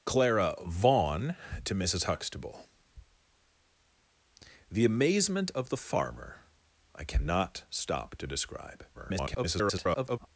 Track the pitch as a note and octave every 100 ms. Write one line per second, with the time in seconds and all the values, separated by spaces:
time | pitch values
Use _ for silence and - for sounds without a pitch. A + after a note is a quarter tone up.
0 | - - G#2 G#2+ F2 - F2 E2+ B2 C3+
1 | D2+ D2+ D3+ F3 - - - G2 F2 F2
2 | - E2 - C#2+ - - - _ _ -
3 | - _ _ _ _ _ _ _ _ _
4 | _ _ _ _ - - _ G2+ A#2 A2
5 | D3 G3+ G3 F#3+ F#3 C3 B2+ - - -
6 | - A#1 - - - _ _ _ _ -
7 | D2 - D2 F2 F#2 - - - - C#2+
8 | A1+ - C#2 C2+ - - - - - -
9 | - F#2 C2+ - A#2 - G2+ F#2+ F#2 G#2+
10 | B2 B2 -